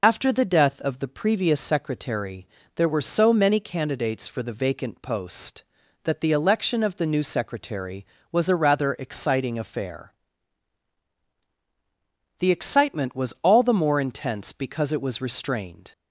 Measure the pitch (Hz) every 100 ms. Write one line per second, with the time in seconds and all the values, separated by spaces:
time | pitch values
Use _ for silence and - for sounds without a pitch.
0 | 214 220 262 254 208 175 143 - 139 127
1 | 135 - 214 214 180 147 - 147 - 120
2 | - 110 98 95 - _ _ - 165 151
3 | - - 220 233 196 214 - 170 151 127
4 | 117 110 - - 120 110 131 131 123 -
5 | - 110 90 - - - _ _ _ _
6 | - 151 160 151 165 220 - 233 214 175
7 | 160 151 147 135 117 113 - 101 92 98
8 | - _ _ 170 165 175 147 143 139 -
9 | 131 - 151 135 131 117 110 120 95 82
10 | - _ _ _ _ _ _ _ _ _
11 | _ _ _ _ _ _ _ _ _ _
12 | _ _ _ _ 185 175 - 277 294 156
13 | 127 127 127 - 175 220 240 214 151 147
14 | 135 - 131 107 - - 131 - 147 147
15 | 131 117 131 - - 120 92 87 90 _
16 | _